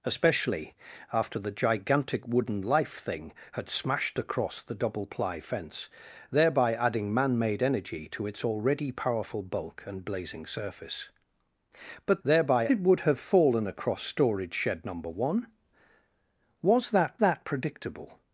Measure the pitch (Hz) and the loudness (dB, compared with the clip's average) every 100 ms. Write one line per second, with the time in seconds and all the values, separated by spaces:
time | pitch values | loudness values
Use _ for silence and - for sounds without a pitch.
0 | 127 - 165 156 - 87 76 _ - - | -4 2 2 2 0 -2 -6 _ -20 -20
1 | - 113 110 107 101 101 117 110 104 143 | -4 -2 -2 -4 -6 0 0 0 2 0
2 | 139 120 120 120 117 101 95 147 147 - | 0 -6 0 0 0 -4 0 0 0 -8
3 | - 80 80 - - - 98 - 131 135 | -8 -8 -10 -16 -10 -10 -6 -4 -2 -2
4 | - - - - 101 - - 104 117 107 | -2 -6 -4 -4 -4 -8 -12 -4 -4 -4
5 | 98 - 98 85 - 110 78 - - - | -8 -4 -4 -6 -6 -8 -8 -14 -16 -18
6 | - - - 139 165 135 120 113 120 110 | -20 -20 -2 2 4 4 2 2 0 0
7 | 101 113 135 120 113 104 127 117 92 80 | 0 0 2 2 2 2 0 0 -4 -10
8 | 78 - 104 104 120 107 117 143 143 127 | -8 -6 -6 -4 -4 0 0 0 -4 -4
9 | 131 113 101 107 92 95 80 - - 98 | -2 -2 -4 -8 -4 -6 -6 -12 -10 -8
10 | 92 95 87 82 78 - 101 - - - | -6 -6 -6 -10 -8 -8 -8 -10 -12 -12
11 | - _ _ _ _ _ _ - - - | -12 _ _ _ _ _ _ -20 -18 -8
12 | - 190 135 160 143 123 117 233 180 180 | 0 2 6 4 6 4 4 4 6 4
13 | 160 135 - 190 151 117 101 - 123 98 | 4 0 4 6 6 4 0 -2 -2 -2
14 | - - 127 101 90 - 120 87 - 87 | -4 2 2 2 -4 -2 -2 -4 -6 -8
15 | 82 85 131 208 - _ _ _ _ _ | -8 -2 0 0 -4 _ _ _ _ _
16 | _ _ _ _ _ _ 170 240 240 202 | _ _ _ _ _ _ 2 2 4 2
17 | 156 - 202 151 - 139 143 - 117 - | 2 4 2 2 -4 -2 -2 -6 -10 -8
18 | - - _ | -14 -18 _